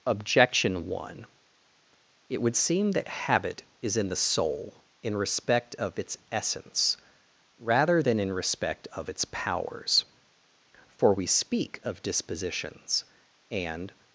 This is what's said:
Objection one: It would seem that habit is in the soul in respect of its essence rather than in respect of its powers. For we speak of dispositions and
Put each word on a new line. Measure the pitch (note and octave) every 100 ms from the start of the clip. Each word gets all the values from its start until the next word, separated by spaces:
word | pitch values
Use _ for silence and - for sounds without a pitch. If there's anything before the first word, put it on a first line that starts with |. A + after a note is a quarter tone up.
| -
Objection | G#2 G#2 C3 B2 - A2+ F2+ F2
one: | F#2 - E3 A2+ _ _ _ _ _ _ _ _ _ _
It | B2
would | A#2+
seem | A#2 - F3 G#3
that | F#3 -
habit | - - A#2 F2+ - - _
is | A#2
in | G#2+ G2
the |
soul | F2+ - - D#2+ - - - _ _
in | A#2
respect | G#2 G2 - - A#2+ -
of | - G2+ -
its | - - _
essence | A2 - - - - - - - _ _ _ _ _
rather | A#2 A#2+ D#3 E3+
than | C3 A2
in | G2
respect | F#2 - - E2+ D#2 -
of | - D#2
its | -
powers. | - - G#2+ F2 - - - - - _ _ _ _ _ _ - -
For | _ A#2+
we | G2 F2+
speak | - - A#3+ - -
of | A#2 G2
dispositions | G2+ - - E2+ F2+ - - - - - - _ _ _ _
and | G#2+ F2 D#2+ F#2+ - _